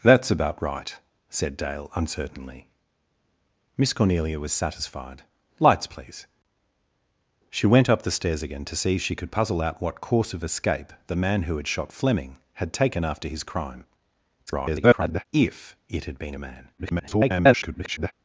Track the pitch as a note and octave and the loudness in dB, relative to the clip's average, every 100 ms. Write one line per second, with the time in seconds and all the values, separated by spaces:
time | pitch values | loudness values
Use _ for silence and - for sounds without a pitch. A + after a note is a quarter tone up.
0 | A2+ B2+ - E2 D2 - D2+ C#2 - - | 8 8 6 0 0 -2 -6 -6 -10 -16
1 | _ _ _ - D2 C#2+ D2 C#2+ C#2+ E2+ | _ _ _ -4 -4 -4 -6 -6 -6 -4
2 | E2 - C#2 C#2 C2 C2 _ _ _ _ | -4 -4 -8 -10 -16 -16 _ _ _ _
3 | _ _ _ _ _ _ _ - C3+ - | _ _ _ _ _ _ _ 0 0 4
4 | G2+ F2 D#2+ D#2 D2 - D#2+ - - - | 4 4 0 -4 -4 -2 -4 -4 -10 -10
5 | C2 C2+ _ _ _ _ D#3 A#2+ - - | -14 -16 _ _ _ _ 4 4 -2 -14
6 | - - - _ _ _ _ _ _ _ | -18 -20 -20 _ _ _ _ _ _ _
7 | _ _ _ _ _ - G#2 B2 B2+ A2+ | _ _ _ _ _ 0 6 6 6 2
8 | - - F2+ D2+ C#2+ C#2+ C#2+ - F#2+ F#2 | 0 -2 -2 -2 -6 -8 -8 -4 -2 -2
9 | - F2 F2 G#2+ A2 F2 D#2+ - E2+ - | -2 -6 -4 -2 0 0 -2 -4 -8 -8
10 | - A#2 A2 F2 E2 - - C#2+ C#2+ - | -2 0 0 -6 -6 -4 -2 -2 -6 -20
11 | - F2 F#2 G2+ D#2+ D#2 C#2+ - D2 - | -6 -2 0 0 -2 -4 -4 -6 -6 -2
12 | C3+ G#2 C2 C2+ _ - F2 - C3 E2+ | 0 0 -2 -16 _ -8 -8 0 0 0
13 | D#2+ D2+ D#2 D#2 - F2+ C#2+ B1+ - _ | -4 -4 -8 -8 -6 -6 -6 -12 -20 _
14 | _ _ _ _ - D2 C#2 D#2 A#2 - | _ _ _ _ -8 -4 -2 4 4 6
15 | - D#2+ - D#3 C3 - - - _ E2+ | 2 -4 -2 2 2 0 -20 -20 _ -8
16 | - C2+ D2 C#2 C2+ C2 - _ - F2 | -6 -10 -10 -10 -12 -14 -20 _ -4 -4
17 | - G#2 B2+ F#2 F2 - - D2+ - - | -2 2 2 6 6 6 0 -8 -8 -6
18 | - _ | -6 _